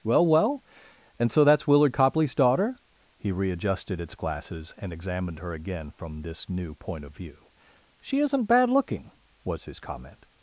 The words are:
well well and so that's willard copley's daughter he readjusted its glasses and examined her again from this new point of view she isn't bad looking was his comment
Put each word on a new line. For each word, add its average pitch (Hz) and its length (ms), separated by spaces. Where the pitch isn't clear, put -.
well 131 220
well 180 380
and 120 120
so 151 120
that's 147 240
willard 143 260
copley's 139 420
daughter 165 420
he 101 140
readjusted 92 680
its 82 140
glasses 80 600
and 95 140
examined 87 480
her 87 140
again 80 380
from 78 300
this 80 280
new 90 240
point 78 320
of 71 120
view 78 340
she - 180
isn't 269 260
bad 240 240
looking 254 420
was 82 220
his - 160
comment 67 440